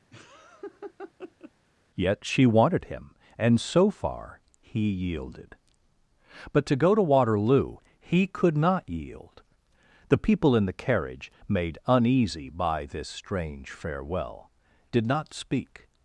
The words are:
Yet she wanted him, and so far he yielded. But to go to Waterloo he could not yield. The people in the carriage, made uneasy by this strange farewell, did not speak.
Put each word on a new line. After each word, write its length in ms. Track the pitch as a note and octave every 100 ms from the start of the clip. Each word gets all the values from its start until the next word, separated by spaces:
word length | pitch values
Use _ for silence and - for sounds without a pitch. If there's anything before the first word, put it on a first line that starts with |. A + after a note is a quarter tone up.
| _ - - D5 - E5+ G4+ _ G#4 _ - _ F4+ _ - _ _ _ _
Yet 300 | - F2+ G#2+
she 200 | - - B2+
wanted 380 | A2 A2+ F#2
him, 260 | - B1+ C#2+ _ _ -
and 240 | A#2 A#2
so 300 | - E3+ G3+
far 500 | - D#2 A#1+ A1+ - _ _
he 280 | _ A2+ G#2+
yielded. 680 | F#2 F#2 D#2 C2 - - - _ _ _ _ _ _ _ - -
But 140 | D3+ -
to 80 |
go 200 | C3+ E3+
to 60 | A3
Waterloo 760 | F3 C3+ A#2 G#2 G#2+ C3+ C2 A#2 _ _
he 280 | - E3+ F#3+
could 300 | - F3 D3+
not 320 | D#3 F#3 -
yield. 520 | E2 D2+ A2+ - - _ _ _ _ _ _ _
The 80 | A#2+
people 380 | - G#3+ D#3
in 120 | A#2 F#2+
the 60 |
carriage, 580 | - - A2 C2+ C2 - _ -
made 320 | G2 E2+ - -
uneasy 600 | B2+ A#2 C3 G#2 D#2+ C#2
by 360 | D#2+ F2 D#2
this 220 | D2 D#2 C#2
strange 640 | - - G2 D#2+ C#2 C#2
farewell, 800 | - E2+ C#2 C#2 F2+ B1 G1+ _ _ _ _ _
did 140 | A#2+
not 280 | A2+ D3 D3+
speak. 560 | - - C3+ E2 - _ _